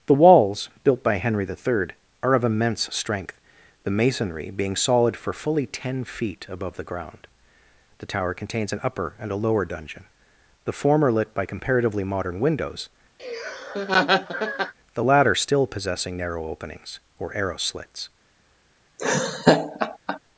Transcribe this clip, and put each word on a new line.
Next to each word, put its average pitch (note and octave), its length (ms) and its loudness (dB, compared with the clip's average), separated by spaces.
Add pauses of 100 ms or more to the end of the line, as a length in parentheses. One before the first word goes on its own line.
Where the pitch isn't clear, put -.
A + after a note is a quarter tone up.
The D3 80 6
walls, C#3 540 8 (140)
built C3 200 2
by G#2+ 140 2
Henry G#2 280 2
the F2+ 100 -6
Third., G#2 380 0 (300)
are C3 100 4
of A#2+ 100 4
immense A2+ 500 0
strength, - 460 -6 (440)
the G2+ 80 -2
masonry G2+ 580 -2
being G2 260 -4
solid A#2+ 400 2
for - 160 -8
fully D3 360 -4
ten C3 360 -6
feet - 460 -8
above F#2 260 -8
the - 80 -10
ground. E2+ 440 -10 (720)
The - 80 -14
Tower F#2 260 -2
contains G#2 400 -4
an G#2 80 -6
upper F2 380 -4
and G#2 120 -8
a G2 60 -2
lower G#2+ 280 2
dungeon, E2 400 -12 (600)
the A#2 60 -2
former C#3+ 400 2
lit A2 220 0
by G2 120 -2
comparatively G#2+ 600 0
modern F#2+ 360 -4
windows, F2+ 480 -2 (2000)
the A#2 80 -2
latter B2+ 320 6
still C#3 320 2
possessing F#2 500 -6
narrow E2+ 300 -6
openings - 540 -12 (180)
or - 160 -8
arrow F#2 220 -4
slits. - 540 -8 (2250)